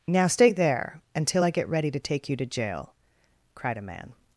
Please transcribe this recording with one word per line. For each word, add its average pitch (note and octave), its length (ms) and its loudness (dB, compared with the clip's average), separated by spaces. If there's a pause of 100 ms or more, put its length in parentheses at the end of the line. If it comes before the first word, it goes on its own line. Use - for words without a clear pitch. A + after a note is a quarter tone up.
"Now F#3 200 4
stay A#3+ 240 6
there D#3+ 500 0 (140)
until F3 300 2
I F3 80 4
get E3 180 -2
ready D#3 220 0
to C#3+ 80 -4
take C#3+ 300 -4
you C#3+ 80 -2
to B2+ 100 -4
jail," G2+ 480 -6 (600)
cried A#2+ 220 -6
a G#2 60 -12
man. F2+ 320 -14 (220)